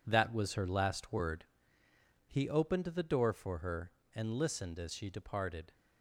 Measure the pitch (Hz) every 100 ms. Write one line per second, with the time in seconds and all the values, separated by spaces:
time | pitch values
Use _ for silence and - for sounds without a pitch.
0 | - 110 110 113 98 - 92 95 95 -
1 | - 110 82 80 - _ _ _ _ _
2 | _ _ _ 139 139 151 160 185 175 170
3 | 165 139 117 104 95 87 92 85 87 _
4 | _ 113 110 120 156 - 90 85 85 -
5 | 101 95 - 104 92 82 80 _ _ _